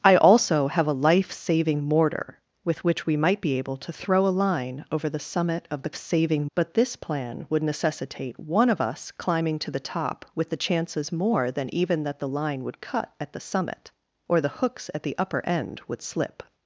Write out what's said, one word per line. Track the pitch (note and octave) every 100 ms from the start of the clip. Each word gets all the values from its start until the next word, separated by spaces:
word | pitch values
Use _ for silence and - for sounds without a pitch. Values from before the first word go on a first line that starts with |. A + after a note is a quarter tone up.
"I | G3
also | F#3 F3 A#3 - D#3 C#3
have | E3+ D3+
a | C3+
life | D3 F3+ F#3
saving | - - D#3+ D#3+ D3
mortar | C#3+ D3+ D#3 - - - _ _
with | F3 D#3+
which | E3+ E3
we | -
might | D3+ D#3+ G3+
be | D#3+ C3
able | C3 C3+
to | -
throw | - - F#3+
a | F#3+
line | F#3 G3 D#3+ B2+ B2+ -
over | D#3 D3+
the | D3
summit | - F3+ E3+ E3 -
of | C#3+
the | D3
saving; | - - E3 D#3+ D3+ D3
but | - E3
this | - B3+ -
plan | - D3 B2 A#2+ -
would | D#3
necessitate | D3+ D3 D#3+ - C#3 - C3+ -
one | D#3 F3+ B3
of | G#3
us | A2+ - -
climbing | - - E3 D#3+ D#3
to | -
the | C#3
top | - E3+ C#3+ - -
with | - D#3+
the | D#3
chances | - E3+ E3+ D#3+ D3
more | E3 G#3 F#3+ B2
than | C3+ C3+
even | E3 F3 E3
that | D3 C#3
the | C#3
line | C#3+ D3+ C3+
would | B2 -
cut | - A#3+ - _
at | C#3+
the | -
summit, | - F#3+ E3+ - - _ _ _ -
or | E3+
the | C#3 -
hooks | B3 - -
at | -
the | D3+ -
upper | F#3+ -
end | - F3 G#2+ - -
would | -
slip. | - F3 - - - _